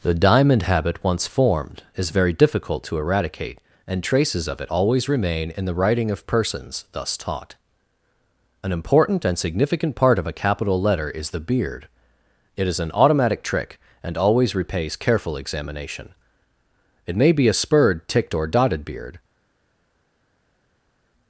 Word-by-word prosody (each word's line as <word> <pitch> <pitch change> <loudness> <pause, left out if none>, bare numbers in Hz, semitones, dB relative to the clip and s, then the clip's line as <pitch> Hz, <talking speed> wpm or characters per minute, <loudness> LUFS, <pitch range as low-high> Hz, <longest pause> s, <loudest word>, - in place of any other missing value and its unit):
The 85 - +1
diamond 130 +5 +5
habit 85 -2 -1
once 90 -2 0
formed 100 - 0
is 95 -3 -3
very 90 -1 +2
difficult - - +1
to 80 - -5
eradicate, 75 - -3 0.3
and 95 -1 -5
traces 130 - +1
of - - -6
it - - -8
always 115 +9 +1
remain 85 - -1
in 95 +4 -7
the 90 -2 -3
writing 110 +6 +1
of 100 - -8
persons 115 -4 -3
thus - - -4
taught. - - -9 1.1
An 95 - -5
important 150 - +2
and 90 - 0
significant 140 - -1
part 130 -2 +4
of - - -8
a - - -4
capital 100 -2 -1
letter 90 -7 0
is 80 +1 -7
the 85 - -6
beard. 120 +5 -4 0.7
It 95 - -1
is 90 - -1
an 80 -2 -5
automatic 130 - +4
trick, - - -5 0.2
and 85 - -8
always 105 +5 +3
repays 90 -3 -4
careful - - -1
examination. 75 -1 -8 0.9
It 85 - -7
may 150 +9 +6
be 140 -7 +3
a 105 - +3
spurred, 95 - +3
ticked - - 0
or 80 -1 -1
dotted 80 - +1
beard - - -12
95 Hz, 150 wpm, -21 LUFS, 85-125 Hz, 1.1 s, may